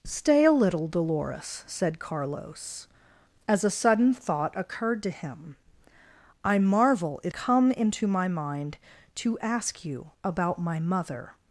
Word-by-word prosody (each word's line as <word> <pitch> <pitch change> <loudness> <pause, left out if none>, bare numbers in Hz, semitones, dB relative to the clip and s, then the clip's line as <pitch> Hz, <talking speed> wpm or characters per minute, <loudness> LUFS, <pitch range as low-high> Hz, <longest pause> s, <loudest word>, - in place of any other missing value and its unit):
"Stay 300 -1 +4
a 315 - +9
little, 185 - +3
Dolores," 160 -2 -3
said 165 -3 -3
Carlos, 145 -2 -8 0.6
as 210 -1 +2
a 210 - +4
sudden 230 +5 +4
thought 150 -9 -3
occurred 225 +4 -3
to 195 - -2
him; 150 -2 -13 0.9
"I 200 0 +3
marvel 195 - +3
it 180 - -4
come 255 +7 +3
into 225 -3 0
my 185 -2 +1
mind 145 -4 -5 0.4
to 230 -2 -2
ask 230 -4 -3
you 150 0 -9
about 180 -2 -1
my 170 -2 -3
mother." 175 +1 -4
185 Hz, 135 wpm, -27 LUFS, 160-225 Hz, 0.9 s, a